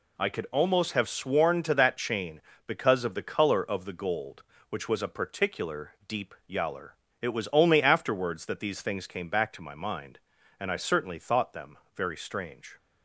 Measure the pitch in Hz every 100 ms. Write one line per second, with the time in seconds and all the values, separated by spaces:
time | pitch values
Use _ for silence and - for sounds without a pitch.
0 | _ - 101 - 101 135 180 180 165 135
1 | 110 - 135 139 160 175 160 139 131 -
2 | - 107 87 78 _ - - 107 131 131
3 | 120 95 - - 156 107 - 98 92 85
4 | 95 82 69 - _ _ _ 110 - 107
5 | 101 - 92 - 202 - 85 76 71 _
6 | - 110 98 - _ 92 82 69 73 _
7 | _ _ 123 113 101 147 170 156 135 160
8 | - 98 90 82 - 98 107 95 - 98
9 | - 95 85 104 110 - 78 73 98 85
10 | 71 60 _ _ _ _ 95 87 - 175
11 | 95 85 - 123 - 82 71 73 _ -
12 | 92 76 - 104 87 64 - - _ _